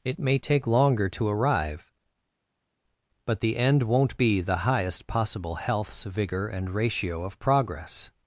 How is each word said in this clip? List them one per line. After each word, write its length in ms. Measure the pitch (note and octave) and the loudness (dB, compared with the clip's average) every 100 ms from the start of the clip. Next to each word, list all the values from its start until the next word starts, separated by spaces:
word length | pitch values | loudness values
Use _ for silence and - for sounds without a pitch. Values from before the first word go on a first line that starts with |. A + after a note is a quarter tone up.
It 160 | B2+ C3+ | -4 -2
may 180 | C3+ C3+ | 0 0
take 300 | - D3 A#2 | 2 0 4
longer 400 | A#2 C#3 A#2 F#2+ | 4 4 4 0
to 200 | - G#2+ | 0 0
arrive; 600 | G#2 C3 A2 D#2 D2+ - _ _ _ _ _ _ _ _ _ _ _ _ _ - | 0 0 0 -2 -8 -14 _ _ _ _ _ _ _ _ _ _ _ _ _ -4
but 140 | A2 | 0
the 180 | A2+ A2+ | 0 0
end 260 | B2+ C#3+ | 2 2
won't 360 | A2+ B2 C3+ - | 4 2 2 2
be 240 | A#2+ G2+ | 2 4
the 160 | F2+ F2+ | 2 0
highest 500 | A2+ B2+ F2+ - - | 2 0 0 -4 -2
possible 480 | A2+ A2 G2+ E2+ | -2 -2 -2 -4
healths, 500 | E2 - G#2+ G#2 - | -4 -2 -2 -2 -8
vigor, 420 | G#2 F#2+ G2+ F#2 G#2 | -6 -4 -2 -2 -4
and 240 | F#2+ F#2 | -4 -4
ratio 520 | G2+ A#2 - F2+ E2 | -2 -2 -2 -4 -4
of 160 | F#2 - | -6 -4
progress. 720 | C3+ C#3 A2 E2 E2 - - _ | 2 2 2 -6 -10 -10 -10 _